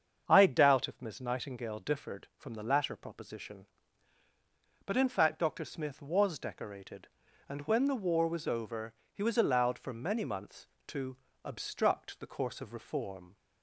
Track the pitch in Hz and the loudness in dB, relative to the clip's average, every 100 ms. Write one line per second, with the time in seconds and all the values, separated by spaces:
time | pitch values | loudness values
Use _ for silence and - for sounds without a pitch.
0 | _ _ - 165 196 127 143 135 - - | _ _ 6 8 8 8 8 8 2 -6
1 | 120 - 123 127 - 123 117 107 98 147 | -10 -6 -4 -4 -4 -6 -6 -6 -4 -4
2 | - 107 - _ 127 110 110 139 139 107 | -4 -10 -12 _ -12 -8 0 0 0 -8
3 | 113 - 110 110 - 101 95 _ _ _ | -12 -12 -12 -12 -12 -14 -16 _ _ _
4 | _ _ _ _ _ _ _ _ - 247 | _ _ _ _ _ _ _ _ -2 0
5 | 262 - 156 - 160 - 151 - 151 139 | 2 4 2 4 -2 -2 -10 -6 -8 -8
6 | 139 175 202 160 113 - 110 98 95 98 | -2 2 2 0 -8 -8 -10 -10 -12 -14
7 | - _ _ _ _ 143 147 226 277 262 | -16 _ _ _ _ -8 0 2 2 0
8 | 185 165 165 165 147 117 107 113 113 _ | 0 2 0 0 -2 -2 -2 -6 -6 _
9 | _ - 214 226 175 127 123 123 - 117 | _ -4 0 2 4 4 2 0 -8 -6
10 | 143 226 151 98 101 - - _ - 143 | -4 -2 -2 -4 -8 -18 -20 _ -8 -6
11 | 131 131 _ _ - 117 - - 214 - | -6 -8 _ _ -12 -8 -10 0 2 0
12 | - - - - 127 - 110 113 - 147 | -8 -14 -12 -4 -4 -4 -10 -12 -6 -6
13 | 104 95 90 - _ _ | -4 -10 -14 -20 _ _